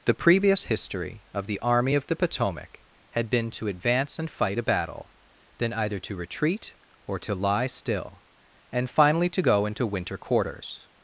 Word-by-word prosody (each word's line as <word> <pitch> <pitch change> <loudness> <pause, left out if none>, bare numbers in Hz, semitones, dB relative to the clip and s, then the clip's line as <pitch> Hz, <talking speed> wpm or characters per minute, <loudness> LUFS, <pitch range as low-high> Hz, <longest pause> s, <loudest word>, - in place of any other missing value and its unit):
The - - +4
previous 195 +3 +6
history 110 -1 -1
of 100 -1 -4
the 100 -1 -4
Army 120 +3 +3
of 145 - +1
the - - -1
Potomac - - -2 0.3
had 115 -1 -2
been 115 -1 +1
to 110 -1 -3
advance 120 - 0
and 160 0 -4
fight 100 -4 -1
a - - +1
battle, - - -2 0.5
then 120 0 -1
either 105 -3 -2
to 100 +2 -7
retreat 150 - -3 0.3
or - - -4
to 105 - -4
lie 100 +5 +1
still, 130 - -3 0.5
and 125 +1 -1
finally 155 +6 +5
to 180 +1 -1
go 105 -10 +4
into 105 +3 -2
winter 100 -4 -4
quarters. - - -3
115 Hz, 175 wpm, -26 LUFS, 100-145 Hz, 0.5 s, previous